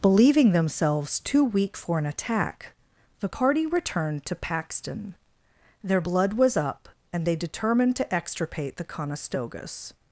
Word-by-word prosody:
Believing 230 +6 +7
themselves 150 -3 +1
too 285 +1 +3
weak 200 -6 0
for 170 -1 -2
an 150 - -1
attack, 220 +10 -3 0.5
the 200 - -3
party 275 - +2
returned 160 - -2
to 180 - -4
Paxton. 170 +5 -6 0.7
Their 190 -2 +1
blood 185 +3 +1
was 260 +2 +4
up, 140 -3 -3 0.2
and 170 -2 -3
they 170 -1 +2
determined 230 +9 +1
to 260 - -3
extirpate 165 -4 -4
the 175 - -5
Conestogas. 145 -6 -7
180 Hz, 135 wpm, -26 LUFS, 160-230 Hz, 0.7 s, Believing